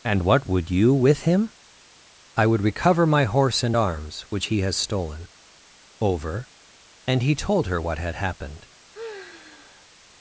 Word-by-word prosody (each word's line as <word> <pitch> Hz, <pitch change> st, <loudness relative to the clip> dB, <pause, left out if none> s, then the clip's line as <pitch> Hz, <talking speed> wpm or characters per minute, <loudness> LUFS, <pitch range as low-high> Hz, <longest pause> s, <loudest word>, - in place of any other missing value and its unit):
And 100 Hz, -3 st, 0 dB
what 135 Hz, +9 st, +3 dB
would 90 Hz, -2 st, -2 dB
you 105 Hz, +8 st, +5 dB
with 140 Hz, +2 st, +4 dB
him? 190 Hz, +7 st, +2 dB, 0.8 s
I 110 Hz, -1 st, +4 dB
would 115 Hz, -1 st, +2 dB
recover 170 Hz, -, +3 dB
my 150 Hz, -3 st, +4 dB
horse 125 Hz, -1 st, +2 dB
and 115 Hz, -1 st, 0 dB
arms 80 Hz, -9 st, -2 dB
which 100 Hz, -4 st, -3 dB
he 110 Hz, -2 st, -1 dB
has 95 Hz, -2 st, -2 dB
stolen; 85 Hz, -5 st, -4 dB, 0.7 s
over 95 Hz, -8 st, -3 dB, 0.6 s
and 130 Hz, -1 st, +1 dB
he 145 Hz, +4 st, +2 dB
told 195 Hz, +2 st, -1 dB
her 90 Hz, -2 st, -2 dB
what 80 Hz, -1 st, -5 dB
had 85 Hz, -1 st, -6 dB
happened. 75 Hz, +3 st, -8 dB
110 Hz, 145 wpm, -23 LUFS, 90-135 Hz, 0.8 s, you